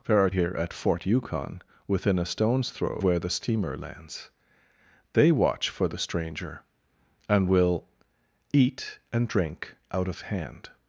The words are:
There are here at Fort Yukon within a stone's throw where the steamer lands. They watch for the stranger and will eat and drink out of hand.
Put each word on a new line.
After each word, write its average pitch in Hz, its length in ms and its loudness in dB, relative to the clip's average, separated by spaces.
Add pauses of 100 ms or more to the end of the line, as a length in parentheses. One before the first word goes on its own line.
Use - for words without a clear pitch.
There 107 140 4
are 98 100 4
here 90 300 0
at 85 140 -2
Fort - 340 -2
Yukon 90 560 -2 (240)
within 95 320 2
a 87 80 0
stone's 123 440 0
throw - 320 -4
where 90 160 4
the 90 120 -4
steamer 92 460 -2
lands. 76 540 -14 (840)
They 147 200 6
watch 92 360 2
for 90 200 -2
the 85 100 -6
stranger 82 640 -6 (680)
and 98 200 4
will 90 380 4 (680)
eat 127 460 2 (140)
and 117 160 0
drink - 480 -4 (140)
out 92 180 -2
of - 140 -8
hand. 76 460 -8 (200)